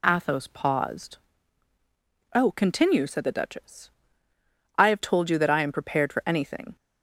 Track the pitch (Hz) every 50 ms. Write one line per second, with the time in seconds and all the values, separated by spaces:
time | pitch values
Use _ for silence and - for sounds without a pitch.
0 | - 185 175 175 - - 143 135 - - _ - - 139 135 131 - - 58 -
1 | - - - _ _ _ _ _ _ _ _ _ _ _ _ _ _ _ _ _
2 | _ _ _ _ _ _ - 240 262 208 - - 202 185 - - 311 381 359 175
3 | 135 147 - 156 - 135 - - - _ - - _ - - - - - _ _
4 | _ _ _ _ _ _ _ _ _ _ _ _ _ _ _ - 196 214 214 202
5 | - - 196 175 175 170 165 156 156 143 147 156 151 147 - 151 - - - 156
6 | 147 143 - - - - 170 156 135 - - - - - - _ _ _ _ _